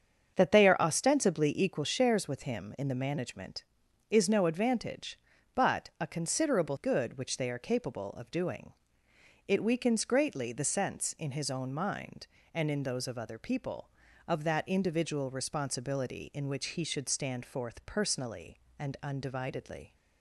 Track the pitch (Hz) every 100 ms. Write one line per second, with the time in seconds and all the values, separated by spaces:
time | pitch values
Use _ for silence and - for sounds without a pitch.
0 | _ _ _ - 185 214 196 - 160 -
1 | 262 285 202 151 151 131 185 - 143 -
2 | 247 214 - 135 147 110 101 - 139 127
3 | 135 143 120 98 92 - _ _ _ _
4 | _ 214 180 214 170 160 233 247 123 -
5 | - - _ _ _ - 233 107 - _
6 | 160 170 165 - 311 226 151 139 254 180
7 | 117 123 123 - 127 123 - 233 147 120
8 | 98 - 120 160 180 110 - _ _ _
9 | _ _ - _ - 196 208 247 247 226
10 | - 254 302 139 120 123 143 - 175 -
11 | - - 156 139 139 131 131 139 196 65
12 | - - - _ _ 165 151 143 135 127
13 | 127 120 110 113 - 254 - 69 - _
14 | - - - 165 156 156 - 185 185 160
15 | 160 147 135 131 - 151 139 - 127 139
16 | 127 90 80 147 139 135 - - 156 151
17 | 131 - 139 123 123 135 120 - - -
18 | 202 - 123 92 - - _ - 143 135
19 | 147 139 127 127 131 - - - - _
20 | _ _